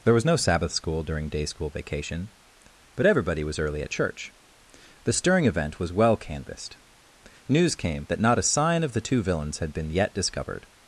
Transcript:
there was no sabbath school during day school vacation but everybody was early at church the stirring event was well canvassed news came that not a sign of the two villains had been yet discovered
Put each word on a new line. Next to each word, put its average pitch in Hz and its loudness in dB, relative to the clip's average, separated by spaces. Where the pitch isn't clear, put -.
there 117 6
was 117 4
no 165 4
sabbath 85 2
school 80 -2
during 78 -4
day 76 -2
school 76 -6
vacation 76 -6
but 127 0
everybody 90 2
was 76 -4
early 76 -2
at - -8
church - -6
the 117 0
stirring 180 4
event 78 0
was 87 -4
well 110 6
canvassed - -12
news 156 4
came 76 -4
that 87 -2
not 117 4
a - -2
sign 165 0
of 131 -6
the 113 0
two 127 0
villains 80 -2
had 78 -4
been 80 -4
yet 90 0
discovered 67 -6